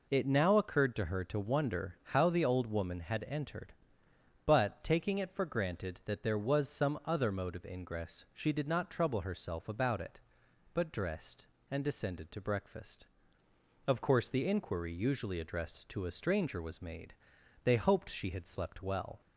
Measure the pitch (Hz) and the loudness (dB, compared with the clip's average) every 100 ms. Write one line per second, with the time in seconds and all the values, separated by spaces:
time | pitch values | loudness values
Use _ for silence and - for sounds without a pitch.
0 | _ 135 127 139 165 214 - - 135 117 | _ 2 4 4 6 6 4 2 2 2
1 | 85 95 90 104 101 139 139 92 90 - | 0 -2 -2 -2 0 0 2 -2 -4 -10
2 | - 135 170 170 139 127 113 107 90 90 | 0 4 4 4 4 2 2 0 0 -4
3 | 80 110 - 147 147 - - - _ _ | -4 -4 -2 -6 -6 -10 -12 -18 _ _
4 | _ _ _ _ - 147 101 - - 165 | _ _ _ _ 4 6 6 -2 0 0
5 | 202 196 185 - 170 117 92 87 92 87 | 2 -2 -4 -4 -2 0 0 -2 -6 -6
6 | - 104 113 107 104 147 139 - 143 147 | -6 -2 0 0 2 2 2 2 2 2
7 | - 160 117 95 92 85 92 92 87 85 | -2 2 2 0 -2 -4 -8 -10 -6 -6
8 | 82 - - - 156 147 147 170 170 - | -6 -10 -14 -2 -2 0 0 -2 -2 -2
9 | 165 113 82 85 - 82 - 107 127 101 | 0 0 -2 -6 -6 -6 -6 0 0 0
10 | - - _ _ _ _ - - 165 - | -4 -12 _ _ _ _ -6 -4 -2 -2
11 | 90 78 - - - _ _ 139 139 - | -2 -4 -8 -14 -18 _ _ -2 0 0
12 | 98 85 82 104 98 101 - - - - | -2 -4 -8 -8 -2 -2 -4 -14 -12 -16
13 | - _ _ _ _ _ _ _ - 123 | -18 _ _ _ _ _ _ _ 0 0
14 | - 127 - 131 139 208 - 90 85 85 | 4 4 4 0 2 0 0 -4 -2 0
15 | 117 139 104 87 80 87 82 - - 107 | 0 0 -2 -4 -2 -4 -4 -8 -8 -4
16 | 90 - - 202 165 90 82 - 87 82 | -4 -2 0 0 0 -4 -6 -8 -10 -10
17 | - - _ - _ - 123 120 196 196 | -12 -20 _ -20 _ -4 2 4 4 2
18 | - - 95 90 - - 87 - 95 95 | 0 -6 -4 -4 -6 -4 -6 -6 -4 -4
19 | - - _ | -4 -14 _